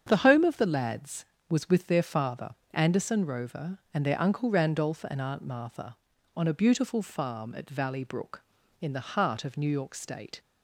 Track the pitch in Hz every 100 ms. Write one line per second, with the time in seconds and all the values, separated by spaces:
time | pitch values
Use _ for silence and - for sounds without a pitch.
0 | - 202 262 302 339 - 208 143 120 113
1 | 143 - - _ _ 160 - 180 - 170
2 | 165 156 135 123 107 - _ - 160 190
3 | - 220 165 123 120 - 165 190 _ 151
4 | 139 - 185 196 247 196 160 156 151 160
5 | - 139 131 139 143 120 117 - - -
6 | _ _ _ - 165 151 220 247 254 226
7 | 190 - 135 113 110 - - 139 135 135
8 | 127 123 - - _ _ _ _ 160 131
9 | - - 175 113 143 147 147 143 135 -
10 | - 110 107 - _ _